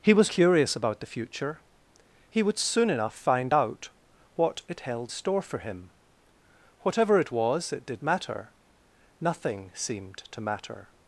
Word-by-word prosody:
He 215 - +8
was 215 -1 +6
curious 175 -7 +5
about 105 - -2
the - - -11
future. 140 +5 -7 0.7
He 225 - +2
would 210 +1 0
soon 230 -2 +4
enough 110 -9 -1
find 130 +3 +2
out 150 -2 +2 0.4
what 165 0 0
it 175 - -9
held 120 -2 -6
store 195 - -1
for - - -7
him. 90 -5 -11 0.9
Whatever 210 +1 +4
it - - 0
was, 115 +9 0
it - - -6
did - - -9
matter. - - -2 0.7
Nothing 165 - -3
seemed 95 -2 -7
to 115 - -11
matter. 105 -1 -7
150 Hz, 150 wpm, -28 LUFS, -, 0.9 s, He